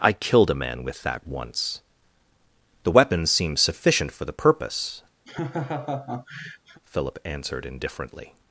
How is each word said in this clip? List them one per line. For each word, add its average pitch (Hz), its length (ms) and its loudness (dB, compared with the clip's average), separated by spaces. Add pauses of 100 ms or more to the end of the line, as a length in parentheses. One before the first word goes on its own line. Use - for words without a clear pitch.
"I 107 100 6
killed 110 360 6
a 73 60 0
man 64 280 -6
with 65 200 -8
that 64 240 -4
once." - 540 -6 (1000)
"The 87 100 0
weapon 87 380 6
seems 78 320 0
sufficient - 540 2
for - 100 -10
the 67 80 -6
purpose," - 720 0 (1900)
Philip 69 340 -4
answered 69 400 -6
indifferently. 64 680 -8 (160)